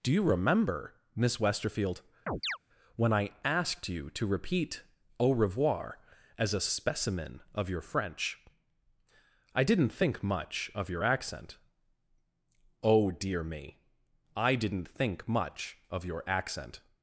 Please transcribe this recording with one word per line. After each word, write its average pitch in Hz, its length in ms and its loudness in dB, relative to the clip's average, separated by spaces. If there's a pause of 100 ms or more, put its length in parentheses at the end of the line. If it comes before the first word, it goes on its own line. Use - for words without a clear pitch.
Do 123 80 2
you 202 120 4
remember, 120 720 2 (200)
Miss 117 240 2
Westerfield, 101 600 0 (920)
when 113 180 4
I 104 200 2 (120)
asked 160 440 0
you 78 240 -6
to 110 160 -2
repeat 147 560 -2 (340)
au 123 140 4
revoir 113 680 0 (400)
as 107 160 0
a 98 60 0
specimen - 800 -2 (100)
of 98 160 -2
your 87 140 -4
French? - 640 -6 (1120)
I 131 80 4
didn't 165 240 6
think 143 340 0
much 95 500 -4
of 98 160 -4
your 87 160 -2
accent. - 540 -2 (1300)
Oh, 110 280 6
dear 87 320 -2
me, 78 360 -8 (580)
I 120 180 2
didn't 101 320 -2
think 107 400 -4
much 107 520 -4 (120)
of 90 140 -4
your 82 220 -6
accent!" 92 560 -4 (220)